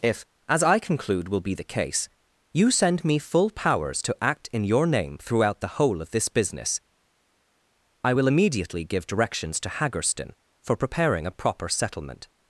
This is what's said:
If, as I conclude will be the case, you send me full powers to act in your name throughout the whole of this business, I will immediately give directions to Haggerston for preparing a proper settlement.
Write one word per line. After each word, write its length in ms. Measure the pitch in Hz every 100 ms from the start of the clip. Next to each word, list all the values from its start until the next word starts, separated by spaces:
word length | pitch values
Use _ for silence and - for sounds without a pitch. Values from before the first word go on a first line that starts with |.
If, 240 | 117 110 - _ -
as 140 | 156
I 160 | 160 214
conclude 500 | - 147 - 95 90
will 120 | 98
be 120 | 92
the 100 | 92
case, 460 | - - 73 - - _ _ _ _
you 180 | 151 233
send 340 | - 180 175
me 140 | 160 151
full 300 | - 165 208
powers 520 | - 175 110 71 -
to 120 | - -
act 280 | 123 151 -
in 120 | 113
your 220 | 101 117
name 320 | 165 127 73 73
throughout 400 | - 117 104 101
the 180 | 101 -
whole 220 | 147 85
of 100 | 80
this 160 | 113 -
business, 540 | - 95 71 58 - _ _ _ _ _ _ _ _ _ _ _ _
I 100 | 123
will 160 | 127 135
immediately 560 | 147 202 117 85 87
give 220 | 80 95 -
directions 540 | 98 113 - 80 -
to 80 | 95
Haggerston 640 | - 147 87 - - 65 - _ _
for 140 | - 117
preparing 500 | 131 - 165 90 82
a 40 |
proper 380 | - 120 - 85
settlement. 640 | - 107 - 71 60 - _